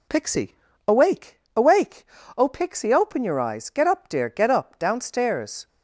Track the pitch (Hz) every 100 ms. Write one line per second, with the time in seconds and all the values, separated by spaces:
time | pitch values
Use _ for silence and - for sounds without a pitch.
0 | _ 302 - 156 98 _ _ _ - 220
1 | 349 - - _ _ - 269 392 - -
2 | _ - - - 269 - 359 - 214 277
3 | 427 285 220 139 117 107 - - 339 370
4 | _ 143 120 - 226 240 - _ 170 240
5 | - - 247 160 104 - - _